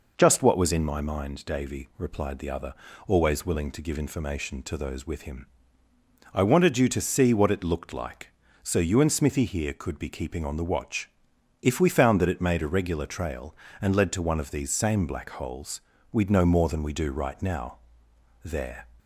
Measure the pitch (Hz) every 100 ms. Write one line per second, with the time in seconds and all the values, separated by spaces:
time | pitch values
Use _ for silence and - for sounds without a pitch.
0 | _ - 170 - 127 - 87 82 78 73
1 | 73 76 71 69 - 73 69 69 67 -
2 | 87 - 71 67 71 67 65 - - -
3 | - 92 78 76 - 78 73 - 80 73
4 | 73 87 73 71 - 65 - 76 71 65
5 | 76 73 - 65 - _ _ _ _ _
6 | _ _ - 107 98 165 175 120 123 107
7 | - - 127 110 101 95 85 - - 64
8 | 60 - - _ _ _ - - 85 113
9 | 151 - 147 139 120 87 73 69 - 73
10 | 82 - 82 87 73 76 85 80 - -
11 | - _ _ _ _ _ 127 - 180 -
12 | 120 101 87 90 90 85 76 92 90 80
13 | 71 - 85 64 69 - - - 101 98
14 | 95 95 82 80 71 76 69 - 107 107
15 | 78 64 - - 64 65 - - _ _
16 | _ 117 101 101 87 87 80 78 76 73
17 | 76 67 69 - 92 80 60 - _ _
18 | _ _ _ _ - 78 62 60 - -